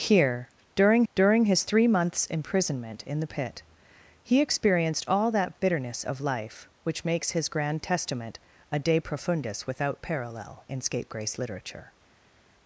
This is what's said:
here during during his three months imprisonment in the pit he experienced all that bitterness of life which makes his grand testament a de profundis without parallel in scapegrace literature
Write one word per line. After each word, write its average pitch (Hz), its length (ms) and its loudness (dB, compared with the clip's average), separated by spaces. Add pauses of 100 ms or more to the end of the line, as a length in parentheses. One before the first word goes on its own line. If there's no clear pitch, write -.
here 131 480 2 (240)
during 220 400 6
during 214 320 6
his 196 180 4
three 226 240 4
months 175 380 2
imprisonment 143 760 -4
in 147 160 -4
the 156 80 -2
pit - 340 -6 (640)
he 262 180 4
experienced 175 680 2
all 208 240 2
that 196 280 -2
bitterness 143 440 -2
of 135 160 -4
life 127 480 -6 (160)
which - 220 -4
makes 170 260 -2
his 165 160 -2
grand 151 360 -2
testament 123 560 -4 (320)
a 151 80 -2
de 160 200 2
profundis 147 680 -4
without 139 340 -4
parallel 117 680 -8
in 131 140 -6
scapegrace - 560 -6
literature - 560 -10 (720)